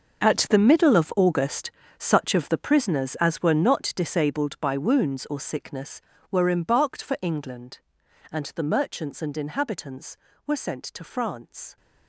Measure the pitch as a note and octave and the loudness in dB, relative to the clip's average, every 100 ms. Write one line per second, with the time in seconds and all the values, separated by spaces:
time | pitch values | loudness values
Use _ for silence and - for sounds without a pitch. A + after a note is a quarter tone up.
0 | _ _ G#3+ - - G3+ G#3+ D#4+ D#4+ G3 | _ _ 2 4 4 6 8 8 8 6
1 | D#3 - F#3 D3 C3+ - - _ _ _ | 4 2 2 2 -2 -4 -10 _ _ _
2 | - G3+ - F3+ - D#3+ - D4 A3 D3 | 2 2 4 -2 0 -4 2 2 2 0
3 | C3+ - E3 - E3+ D#3 F#3+ C4+ - - | -2 0 0 2 2 4 4 2 -2 -4
4 | E3+ F3 D3 D3 D3 - C#3+ C#3 D#3+ C#4 | -2 0 0 0 -4 -2 -4 -2 0 2
5 | D#3 C3+ - C#3+ - D#3+ - C3 C3+ - | 0 -2 -6 -6 -4 -6 -8 -10 -10 -14
6 | _ _ _ F#3 F3+ F3 E3 A#3+ D4 - | _ _ _ 0 2 0 0 2 0 -4
7 | - - F3+ D3+ C3+ B2 B2 - _ _ | -8 -4 -2 -4 -6 -12 -14 -18 _ _
8 | _ _ - D#3+ D3 - D3+ A3 - - | _ _ -10 -8 -6 -4 -2 -2 -2 -6
9 | D3 - D#3 D3 D3 A#3+ C#4+ E3 C#3+ C3 | -8 -6 -6 -6 -6 -4 -4 -6 -8 -12
10 | - - _ _ - C#4+ - C3 - - | -14 -16 _ _ -6 -4 -4 -8 -10 -14
11 | E3+ - A3+ B2 - - - - _ _ | -10 -6 -4 -6 -12 -14 -14 -16 _ _